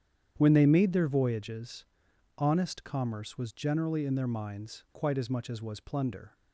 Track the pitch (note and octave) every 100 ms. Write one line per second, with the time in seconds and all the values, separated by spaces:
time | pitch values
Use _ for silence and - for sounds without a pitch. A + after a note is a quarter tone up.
0 | _ _ _ - D3+ D3+ D3 D#3+ G3+ F3+
1 | D#3 C3+ B2+ A2+ G#2+ A2+ A#2+ - _ _
2 | _ _ _ - D3 E3 F3+ - - C#3
3 | B2 G#2+ G#2 - A#2+ - D3 D3+ D#3+ D#3+
4 | C#3+ C3+ B2+ A#2 G#2 G2+ G#2+ - _ -
5 | D3+ C3+ A#2 B2+ - A2+ A2+ G#2 - C#3+
6 | C3 F#2 G2+ _ _